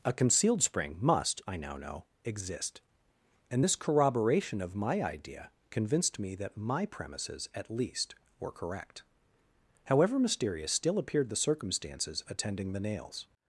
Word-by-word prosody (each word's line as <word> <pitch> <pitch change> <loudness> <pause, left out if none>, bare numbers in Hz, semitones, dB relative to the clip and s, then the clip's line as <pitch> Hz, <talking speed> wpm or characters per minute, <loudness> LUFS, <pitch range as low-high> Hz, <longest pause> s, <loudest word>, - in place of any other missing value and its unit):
A 125 - +1
concealed 185 - +6
spring 75 +2 +2
must, - - +3
I 95 - -5
now 70 -2 -9
know, 70 - -11 0.2
exist; 100 -5 -5 0.7
and 125 +2 +3
this 185 - +5
corroboration 140 - +3
of 90 +2 -7
my 100 - 0
idea - - -8 0.2
convinced 150 +11 +1
me 95 -1 -6
that 100 +1 -8
my 125 - -2
premises - - -8
at - - -9
least, 455 - -3 0.2
were - - -7
correct, - - -9 0.8
however 275 - +5
mysterious 230 - +1
still 165 +5 +2
appeared 145 - 0
the 105 - -6
circumstances 115 - -1
attending 100 -2 -4
the 100 - -5
nails. 105 -1 -6
110 Hz, 140 wpm, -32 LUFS, 95-155 Hz, 0.8 s, concealed